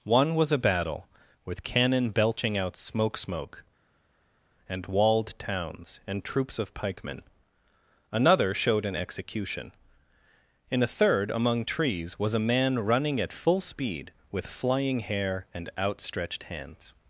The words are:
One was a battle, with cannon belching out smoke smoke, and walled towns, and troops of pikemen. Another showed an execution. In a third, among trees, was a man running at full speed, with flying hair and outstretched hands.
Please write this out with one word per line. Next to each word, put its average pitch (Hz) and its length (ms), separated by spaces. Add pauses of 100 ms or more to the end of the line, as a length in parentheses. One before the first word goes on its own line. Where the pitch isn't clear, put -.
One 131 300
was 160 180
a 147 60
battle, 90 500 (380)
with - 180
cannon 127 460
belching 110 480
out 92 180
smoke - 420
smoke, 80 460 (1040)
and 98 200
walled 107 520
towns, 87 680
and 98 180
troops - 340
of 104 140
pikemen. 82 480 (920)
Another 117 440
showed 107 320
an 92 100
execution. 92 760 (1000)
In 127 120
a 120 40
third, 113 440
among 117 360
trees, 90 520
was 107 140
a 110 140
man 127 320
running 123 420
at 87 120
full 185 280
speed, 87 520 (180)
with 95 160
flying 131 540
hair 98 520
and 85 240
outstretched - 680
hands. 73 500 (160)